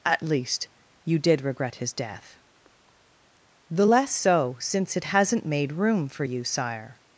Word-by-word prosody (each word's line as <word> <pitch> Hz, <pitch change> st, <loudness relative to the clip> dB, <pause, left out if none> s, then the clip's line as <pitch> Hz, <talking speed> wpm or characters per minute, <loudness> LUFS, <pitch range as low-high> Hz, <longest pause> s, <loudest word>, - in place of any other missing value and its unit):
'At 170 Hz, -1 st, +2 dB
least, 145 Hz, -7 st, -1 dB, 0.4 s
you 165 Hz, 0 st, +1 dB
did 160 Hz, -1 st, +3 dB
regret 135 Hz, -2 st, -4 dB
his 125 Hz, 0 st, -5 dB
death.' -, -, -10 dB, 1.3 s
'The 195 Hz, +5 st, +3 dB
less 250 Hz, +5 st, +5 dB
so, 155 Hz, -9 st, +2 dB
since 190 Hz, +8 st, -2 dB
it 175 Hz, -3 st, -3 dB
hasn't 200 Hz, +4 st, +2 dB
made 145 Hz, -2 st, -1 dB
room 195 Hz, -2 st, +1 dB
for 145 Hz, +2 st, -7 dB
you, 125 Hz, -3 st, -4 dB
Sire.' 120 Hz, -3 st, -4 dB
155 Hz, 150 wpm, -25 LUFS, 130-185 Hz, 1.3 s, less